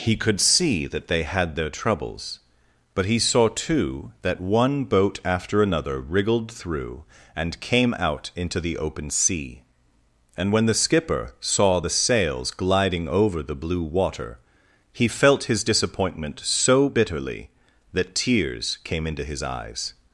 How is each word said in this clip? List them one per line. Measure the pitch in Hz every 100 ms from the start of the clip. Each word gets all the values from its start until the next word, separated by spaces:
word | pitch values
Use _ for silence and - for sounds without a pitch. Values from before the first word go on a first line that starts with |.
He | -
could | 110 113 98
see | - - 175 92 67
that | 78 -
they | 85
had | 78 92 87
their | 73 78
troubles, | - 117 92 58 52 - - _ _ _ _ _
but | -
he | 95 113
saw | - 123 113
too | - - 160 76 67 - -
that | 90 87
one | 92 110 127 143
boat | 120 98 98 -
after | 90 90 - 104
another | 104 80 71 67
wriggled | 65 92 104 117 113
through | - 90 76 60 65 - - -
and | - 82 -
came | - 123 123
out | - 87 69 - -
into | 87 95
the | 85 76
open | 78 - 73
sea. | - - 87 65 - _ _ _ _ _ _ _ -
And | 98
when | 107 113
the | 104
skipper | - 160 - 73 55 -
saw | - - 101 90
the | 85
sails | - - 120 82 64 64
gliding | - 92 95 98 87 80
over | 87 107 85
the | 71
blue | 71 80 90
water, | 80 85 87 - 60 58 _ _ _ _ _
he | - 120
felt | - 143 139
his | - 110
disappointment | - 107 95 - 95 80 76 -
so | - - - 131 139
bitterly | 120 107 78 65 55 - _ _ _ _
that | 90 - -
tears | - 117 71 58 58 -
came | - 85 80
into | 73
his | 69 71
eyes. | 69 62 57 55 - - _